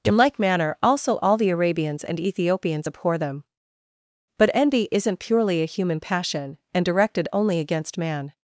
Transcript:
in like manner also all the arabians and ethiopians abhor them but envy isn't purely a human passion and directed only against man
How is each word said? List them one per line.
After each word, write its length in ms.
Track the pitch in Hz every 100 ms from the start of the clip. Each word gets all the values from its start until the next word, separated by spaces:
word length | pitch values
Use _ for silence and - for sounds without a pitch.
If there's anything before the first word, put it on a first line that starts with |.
in 140 | 208 208
like 220 | 269 -
manner 380 | 196 180 156 -
also 360 | 226 285 - 226
all 200 | 190 220
the 120 | 202
arabians 540 | 170 175 170 156 147
and 160 | - 165
ethiopians 680 | 185 190 175 185 170 156
abhor 320 | 151 - 175 165
them 260 | 147 143 - _ _ _ _ _ _ _ _ -
but 120 | 214
envy 340 | - 285 262 214
isn't 280 | 202 214 185
purely 420 | - 226 214 170
a 40 |
human 340 | 160 - 180 160
passion 580 | - 180 175 156 139 156 _
and 120 | 180
directed 420 | 180 180 214 - 160
only 260 | 202 214 170
against 400 | 151 160 156 -
man 340 | 165 147 139 _ _